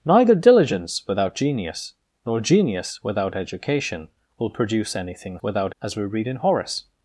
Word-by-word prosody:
"Neither 235 0 +7
diligence 155 - +5
without 100 -1 -1
genius, 130 - -3 0.3
nor 115 0 -2
genius 115 - +1
without 100 -2 -3
education 95 - -4 0.3
will 115 -2 -3
produce 110 -1 -2
anything 90 0 -9
without," 100 -2 -3
as 110 0 -7
we 105 - -3
read 110 +3 -4
in 130 +1 -5
Horace. - - -1
105 Hz, 145 wpm, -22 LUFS, 95-130 Hz, 0.3 s, Neither